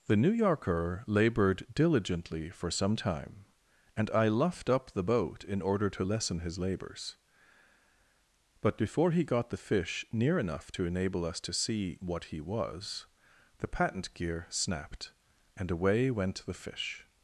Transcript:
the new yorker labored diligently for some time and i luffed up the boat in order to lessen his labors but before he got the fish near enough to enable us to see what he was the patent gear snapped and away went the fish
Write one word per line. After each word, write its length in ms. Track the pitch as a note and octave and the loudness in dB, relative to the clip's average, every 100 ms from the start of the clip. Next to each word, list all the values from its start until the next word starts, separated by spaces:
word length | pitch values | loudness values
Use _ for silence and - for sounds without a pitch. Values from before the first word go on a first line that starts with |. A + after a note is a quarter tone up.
| - | 4
the 100 | G#2+ | 4
new 140 | D3+ | 6
yorker 720 | A3+ G#3 D3+ - E2+ E2+ F#2 | 4 2 2 2 0 0 -4
labored 600 | A2 G#2 A2+ A#2 G2 F#2 - | 2 4 6 6 4 4 -2
diligently 760 | - E3 C#3 F#2 F2 - E2 D#2 | 2 4 4 2 -4 -4 -8 -8
for 220 | - E2+ | -6 -4
some 240 | - G2 | 0 0
time 500 | A2 G#2 D2+ - - - _ _ _ _ | 2 0 -2 -6 -16 -20 _ _ _ _
and 140 | - A2 | -4 0
i 200 | G#2+ A2 | 4 4
luffed 380 | A2 E3+ - - | 4 2 0 0
up 240 | C3 - | 0 0
the 120 | G2+ | -4
boat 400 | F2+ A#2+ E2 - | 2 2 0 -6
in 180 | - G2 | -6 -2
order 300 | F2+ G2 G#2 | 0 2 0
to 120 | - | 0
lessen 380 | F#2 A2 - F2 | -2 0 -2 -4
his 180 | F2 E2+ | -4 -4
labors 600 | F#2 F#2 G1+ - - - _ _ _ _ _ _ _ _ _ _ _ _ _ _ | -4 -4 -8 -12 -14 -16 _ _ _ _ _ _ _ _ _ _ _ _ _ _
but 160 | G#2+ - | 0 2
before 340 | A2 - F3 | -2 2 4
he 140 | E3+ | 4
got 240 | D3+ A#2+ - | 2 0 -2
the 80 | G2 | -8
fish 480 | - G#2+ E2 - - | 0 0 0 -6 -4
near 260 | A2+ B2+ F3+ | 0 2 2
enough 320 | G2 C#2+ - | 0 -4 -8
to 120 | - | -4
enable 400 | F2 F2+ F#2+ F#2 | -2 0 0 0
us 160 | E2 - | -4 -6
to 120 | - | -6
see 460 | F2 - A2 F#2 - | -4 -2 -2 -2 -4
what 240 | F2+ E2+ | -6 -6
he 160 | - D#2+ | -6 -10
was 680 | D#2 A2 A1 - G#2 - - _ _ _ _ _ | -6 -4 -4 -6 -10 -12 -14 _ _ _ _ _
the 100 | - | -8
patent 440 | - F3+ F#2 - | -2 -2 -2 -10
gear 320 | - E2+ E2 - | -6 -4 -4 -6
snapped 640 | - - D#2+ D2+ - - _ _ _ _ | -6 -4 -4 -8 -14 -16 _ _ _ _
and 160 | - F2+ | -8 -4
away 400 | E2+ F#2+ A2 C3 | 0 2 4 2
went 340 | A2 F#2+ - | 0 -2 -4
the 140 | - F2 | -10 -10
fish 480 | - - - - - _ | -10 -10 -10 -10 -18 _